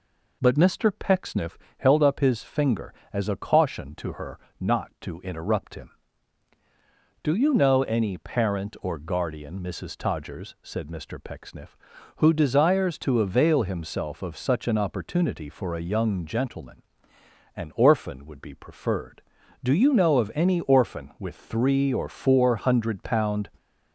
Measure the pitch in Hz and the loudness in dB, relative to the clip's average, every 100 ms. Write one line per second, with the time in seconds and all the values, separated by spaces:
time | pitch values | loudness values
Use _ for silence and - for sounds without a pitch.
0 | _ _ _ _ 123 135 185 - 214 - | _ _ _ _ 2 4 4 4 -2 -2
1 | - 190 - 101 82 - - _ 131 151 | 0 0 0 -6 -6 -10 -20 _ 2 4
2 | 143 - 139 117 - - 147 101 62 - | 4 4 0 0 -6 -2 0 0 -6 -18
3 | - 101 98 98 - 156 147 - 71 80 | -6 -4 -2 -4 2 2 2 -4 -12 -10
4 | 101 - 73 - _ _ 92 113 - _ | -10 -8 -10 -12 _ _ -2 -2 -2 _
5 | - 82 92 80 87 107 - - - _ | -10 -8 -8 -6 -2 -2 -2 -16 -16 _
6 | _ _ _ _ _ _ _ _ _ _ | _ _ _ _ _ _ _ _ _ _
7 | _ _ 147 185 294 247 139 131 135 117 | _ _ -2 0 2 4 4 4 2 0
8 | 110 92 - - 110 101 101 - 92 78 | 0 -4 -4 0 0 0 -4 -6 -6 -6
9 | 78 90 85 76 73 92 90 - 90 - | -4 -2 -2 -6 -10 -8 -8 -8 -10 -4
10 | 104 82 73 73 98 - - 92 76 80 | -4 -4 -6 -12 -14 -16 -10 -8 -8 -10
11 | - 73 - 73 - 76 69 _ _ - | -10 -14 -12 -14 -14 -16 -18 _ _ -20
12 | - - 156 156 143 131 160 190 185 - | -20 0 2 2 2 4 2 2 -2 -4
13 | - 123 101 107 160 151 95 90 80 - | 0 0 2 2 2 2 0 -4 -6 -6
14 | 78 76 90 - - 123 - 107 101 98 | -6 -6 -8 -6 -2 -2 0 0 0 -4
15 | - 175 165 90 76 - 92 82 85 104 | -4 0 0 -4 -10 -6 -4 -4 -2 0
16 | 113 95 80 113 131 87 65 - _ _ | 0 -2 -2 -4 -4 -8 -14 -18 _ _
17 | _ _ _ _ _ - 80 - 127 151 | _ _ _ _ _ -10 -8 4 4 4
18 | - 67 73 71 73 69 - - - 98 | 0 -12 -14 -14 -14 -14 -18 -8 -2 -2
19 | 64 - _ _ _ _ 120 160 269 262 | -4 -18 _ _ _ _ 0 2 4 4
20 | 170 139 107 147 180 175 - 135 120 - | 4 2 2 0 2 2 6 6 6 -4
21 | 71 - 92 - - 113 131 139 139 113 | -12 -8 -8 -8 -6 0 2 2 2 0
22 | 76 - - 131 123 113 131 123 110 104 | -4 -2 4 6 4 2 2 2 0 -6
23 | - 113 107 104 104 _ _ _ _ | -2 -2 0 -2 -6 _ _ _ _